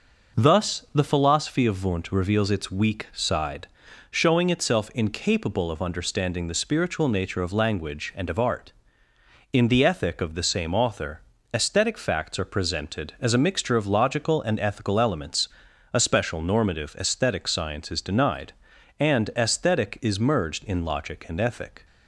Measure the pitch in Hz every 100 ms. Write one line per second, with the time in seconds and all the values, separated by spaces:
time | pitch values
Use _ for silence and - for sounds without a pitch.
0 | _ _ _ - 131 196 - - - 143
1 | 143 147 139 151 - - 117 92 95 85
2 | - 95 92 104 98 101 - 92 110 110
3 | - - - 82 73 71 - _ - -
4 | - - 170 165 180 170 - 113 104 -
5 | 107 - - 220 117 101 85 80 90 87
6 | - - 90 87 85 85 - 151 175 -
7 | 147 101 95 - 90 101 113 101 78 76
8 | - - 85 85 120 90 - _ _ _
9 | _ _ _ - _ 127 117 123 147 180
10 | 90 - 87 80 85 - 82 98 123 -
11 | 73 76 - _ _ 113 - 196 220 -
12 | - 80 - - 92 104 90 85 73 -
13 | 76 - 120 123 165 190 - 117 101 101
14 | 131 147 - 156 110 107 104 - - 101
15 | 117 85 71 - - - - _ _ 120
16 | - 110 92 80 82 110 104 78 73 -
17 | - - 127 92 - - 80 76 - 80
18 | - 101 139 71 69 - _ - - _
19 | 151 131 104 - 113 - 175 175 104 -
20 | 113 98 120 147 82 - - 90 82 73
21 | - 78 - 82 117 - - - - _